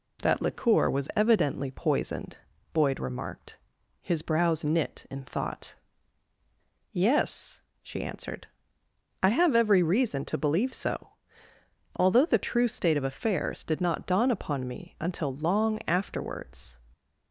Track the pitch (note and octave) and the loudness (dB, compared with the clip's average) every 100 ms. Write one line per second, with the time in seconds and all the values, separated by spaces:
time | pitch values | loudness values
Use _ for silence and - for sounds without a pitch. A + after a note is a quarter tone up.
0 | _ _ F3 - D3+ - A#3 F#3 D3 C3+ | _ _ 0 2 -2 0 4 4 4 0
1 | C3+ - G#3+ A3+ D3 - - - D#3+ C3+ | -2 0 4 4 2 0 -6 -2 0 2
2 | - - - - _ _ _ D#3+ C#3+ C3+ | 0 -4 -6 -14 _ _ _ 0 2 0
3 | C3 B2 - - - - _ _ _ _ | -4 -4 -8 -10 -16 -20 _ _ _ _
4 | - D#3+ - D#3 E3+ D#3+ D3 E3 - - | -4 -2 0 2 2 0 2 0 0 -8
5 | - C3+ C3 - B2 - - - _ _ | -10 -10 -6 -4 -4 -6 -14 -18 _ _
6 | _ _ _ _ _ _ _ _ _ F#3 | _ _ _ _ _ _ _ _ _ 0
7 | G3 C#4+ - - - - _ _ - - | 2 2 0 -4 -8 -12 _ _ -10 -6
8 | - - - - - _ _ _ _ _ | -6 -6 -8 -10 -14 _ _ _ _ _
9 | _ _ F#3+ B3 E4+ A#3 G#3+ G3 D#3+ A3 | _ _ 0 4 4 4 4 4 4 2
10 | B3+ C#3 C#3 C#3+ D3 E3 B3+ - A#2+ - | 2 -2 -2 -2 0 0 0 -2 -4 -4
11 | - _ _ - - _ _ _ _ - | -10 _ _ -20 -20 _ _ _ _ 0
12 | F#3 G#3+ D4+ - - A#3 A#3+ - E3+ D3+ | 4 4 4 0 0 0 0 2 2 2
13 | C3+ - A3 F3 D2+ - - D#3 F3+ - | 0 -2 -2 0 -2 -6 -4 0 0 -2
14 | - F#3 C4 A3 - C#3 B2+ B2+ - _ | 0 2 2 0 -2 -2 -2 -8 -12 _
15 | F3 - C#3+ C#3 D#3 G#3 A3 A3 - F3 | -4 -2 -4 0 0 0 0 -2 0 -2
16 | - - - - - - - - - - | -2 -6 -6 -8 -10 -14 -14 -16 -20 -20
17 | _ _ _ | _ _ _